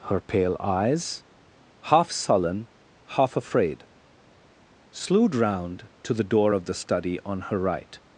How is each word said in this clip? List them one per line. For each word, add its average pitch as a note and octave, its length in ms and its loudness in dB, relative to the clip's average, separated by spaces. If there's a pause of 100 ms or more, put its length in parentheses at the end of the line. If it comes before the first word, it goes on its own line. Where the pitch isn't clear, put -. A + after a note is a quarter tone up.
Her F#2+ 140 0
pale F#2 400 0
eyes, G#2+ 640 0 (580)
half E3+ 300 4
sullen, G2 580 0 (480)
half C3+ 200 2
afraid, G2 480 0 (1040)
slewed G3 460 0
round F#2 540 -2 (140)
to B2 120 -2
the A2 80 -2
door G#2 320 2
of F#2 120 -2
the F#2 80 -6
study F2+ 520 -2
on G2 160 -6 (100)
her G#2 80 0
right. F2+ 400 -4 (180)